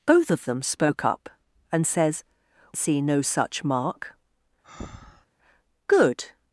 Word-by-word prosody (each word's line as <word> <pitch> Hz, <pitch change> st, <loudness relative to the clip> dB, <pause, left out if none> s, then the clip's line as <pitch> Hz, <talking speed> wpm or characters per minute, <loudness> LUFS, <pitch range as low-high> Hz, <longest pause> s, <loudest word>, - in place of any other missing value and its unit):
Both 330 Hz, +2 st, +6 dB
of 165 Hz, -, 0 dB
them 125 Hz, +1 st, -3 dB
spoke 150 Hz, +2 st, 0 dB
up -, -, -1 dB, 0.4 s
and 165 Hz, -1 st, +1 dB
says: 155 Hz, -1 st, +1 dB, 0.5 s
"See 145 Hz, -3 st, +1 dB
no 145 Hz, -1 st, +2 dB
such 140 Hz, -, -1 dB
mark." 130 Hz, -3 st, -3 dB, 1.7 s
"Good!" 400 Hz, 0 st, +3 dB
150 Hz, 110 wpm, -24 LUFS, 140-165 Hz, 1.7 s, Both